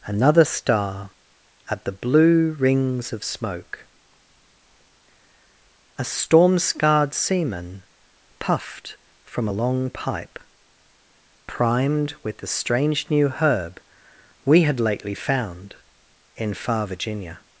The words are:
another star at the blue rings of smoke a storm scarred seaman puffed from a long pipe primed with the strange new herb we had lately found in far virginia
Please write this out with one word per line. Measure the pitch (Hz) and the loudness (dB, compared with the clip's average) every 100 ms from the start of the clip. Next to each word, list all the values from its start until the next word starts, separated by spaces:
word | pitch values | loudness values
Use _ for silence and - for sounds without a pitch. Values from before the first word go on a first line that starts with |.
another | - 101 131 160 | -4 2 4 6
star | 156 - - 110 101 98 98 _ _ _ _ _ - | 4 2 0 0 0 -6 -12 _ _ _ _ _ -10
at | 104 | -6
the | - | -6
blue | 95 120 151 160 165 160 156 | -6 2 4 6 4 2 2
rings | 131 135 131 127 120 | 2 2 0 -2 -6
of | 110 | -8
smoke | - - 107 90 - - - _ _ _ _ _ _ _ _ _ _ _ _ _ _ _ _ _ _ _ _ - | -8 -6 -6 -6 -10 -18 -18 _ _ _ _ _ _ _ _ _ _ _ _ _ _ _ _ _ _ _ _ -8
a | |
storm | 123 - - 160 180 185 | -6 -6 4 6 6 4
scarred | - 294 151 151 143 | 0 0 2 4 2
seaman | - - 185 151 90 87 95 _ _ _ _ _ _ | -2 -2 -2 -2 -4 -8 -14 _ _ _ _ _ _
puffed | - 160 - - - - _ _ | -2 -2 -2 -16 -18 -20 _ _
from | - - 110 | -10 -4 -2
a | |
long | 101 123 127 131 | 0 0 0 -2
pipe | - - 92 - - - _ _ _ _ _ _ _ _ _ - | -4 -6 -6 -8 -18 -20 _ _ _ _ _ _ _ _ _ -18
primed | - 120 120 135 151 147 - | -2 0 2 0 0 -2 -6
with | 110 - | -10 -8
the | 95 | -8
strange | - - 120 147 147 - | -8 -2 0 0 -2 0
new | 147 143 | 2 2
herb | - 156 110 85 90 _ _ - - _ _ | 2 0 0 -4 -12 _ _ -20 -20 _ _
we | - 165 | 4 4
had | 156 127 | 4 0
lately | 110 104 101 | -2 -2 -6
found | 98 - 135 104 87 101 - _ _ _ _ _ - | -8 -2 -2 -2 -8 -16 -20 _ _ _ _ _ -6
in | 107 | -6
far | 98 - 113 104 | -4 -2 -2 -2
virginia | 90 - 107 90 80 _ _ | -6 -6 -8 -10 -14 _ _